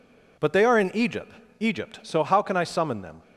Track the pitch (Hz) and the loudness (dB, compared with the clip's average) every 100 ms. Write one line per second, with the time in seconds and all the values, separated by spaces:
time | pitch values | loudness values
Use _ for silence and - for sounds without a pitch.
0 | _ _ _ _ 151 190 226 233 185 208 | _ _ _ _ 0 2 4 4 2 0
1 | 220 101 - - - _ 226 151 92 - | -2 -4 -12 -20 -20 _ -4 -4 -10 -14
2 | - 160 151 196 202 185 165 - 160 110 | -4 -2 2 2 2 -2 -2 -2 -2 -4
3 | 87 78 _ | -10 -18 _